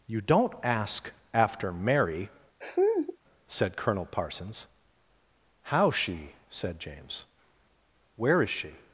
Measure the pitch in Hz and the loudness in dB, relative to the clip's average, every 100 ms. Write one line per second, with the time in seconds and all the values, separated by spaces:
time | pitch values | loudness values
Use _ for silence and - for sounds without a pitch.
0 | - 113 101 175 247 - 120 113 104 - | -4 -4 4 4 4 0 0 0 0 -6
1 | - - _ 113 113 - 98 87 104 143 | -8 -18 _ 4 4 2 -6 -2 2 2
2 | 92 80 101 - _ _ - - 403 427 | 2 0 -8 -12 _ _ -6 2 2 2
3 | 285 - _ _ _ - 98 - - 98 | -2 -8 _ _ _ -2 -2 0 0 0
4 | 85 - 80 - 92 113 - _ _ _ | -2 -4 -4 -8 -10 -12 -16 _ _ _
5 | _ _ _ _ _ _ - 147 196 - | _ _ _ _ _ _ -2 2 4 2
6 | - 85 71 - _ - 92 82 82 73 | -2 -4 -10 -18 _ -8 -6 -6 -12 -12
7 | 82 - - _ _ _ _ _ _ _ | -12 -12 -12 _ _ _ _ _ _ _
8 | _ - 120 175 110 - 78 76 - | _ -2 4 4 2 -2 -8 -14 -20